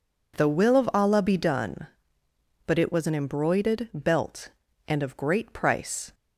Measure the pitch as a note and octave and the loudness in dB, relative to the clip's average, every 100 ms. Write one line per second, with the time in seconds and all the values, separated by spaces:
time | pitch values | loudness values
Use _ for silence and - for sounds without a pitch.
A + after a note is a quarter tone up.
0 | _ _ _ - D3+ D3+ A3 C4 A#3 G3+ | _ _ _ 0 0 4 4 4 2 2
1 | G3+ G#3 G3+ F#3+ E3+ C3 A2+ - D#3+ _ | 4 4 2 0 0 -2 -4 -8 -16 _
2 | _ _ _ _ _ _ - E3 E3 E3+ | _ _ _ _ _ _ -2 0 2 0
3 | D#3+ D#3 C#3 C#3+ D3+ F#3+ G#3+ A3 A3+ D#3+ | -2 -2 -2 -2 0 0 0 -2 -6 -4
4 | E3 D#3+ - - - _ _ _ - D3+ | 0 0 -2 -10 -20 _ _ _ -4 -2
5 | C3+ - C#3 G3+ - - D3 A#2 - - | -2 -4 -2 -2 -4 -2 0 0 -4 -10
6 | - _ _ | -12 _ _